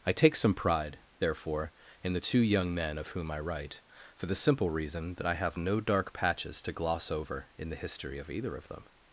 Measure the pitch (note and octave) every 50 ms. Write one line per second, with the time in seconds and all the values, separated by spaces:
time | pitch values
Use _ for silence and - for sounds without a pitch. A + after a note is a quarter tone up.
0 | _ F#2+ F#2 - D#3+ D#3 - - - A2 F#2+ - - F2+ E2 D#2 D#2 D2+ D2 -
1 | - - - - - E2 D#2 - - E2 D#2 D2+ D#2 D#2 - - - - - -
2 | - F#2 F2+ F2 - - - B2 A#2 G#2+ G2+ G2 F2+ F2+ F2 E2+ E2 D2+ D2+ D2+
3 | D2+ - - F2+ E2 D#2 D2+ D2+ D2+ E2 E2 D2+ C#2+ C#2+ - - - - - -
4 | - - - - - E2+ F#2+ - - D3+ C#3 - G2+ E2+ D#2+ D#2+ D#2 D2+ E2 E2+
5 | D#2+ F2 F2+ - F2 F2 E2+ E2 F2 E2+ - F2+ E2+ F#2+ G2+ A2 G#2+ - G#2 F#2+
6 | F#2 - - - - F2 E2 - - D2 - - - - E2 - E2 E2 E2+ E2
7 | - - E2+ D2+ D2+ - D2+ C2+ C#2 - - - E2+ D#2+ D2+ - - - - -
8 | - C#2 C#2 C#2+ D2 D#2 C#2 G2 B2 A2+ C#2 - - - - - - - _ _
9 | _ _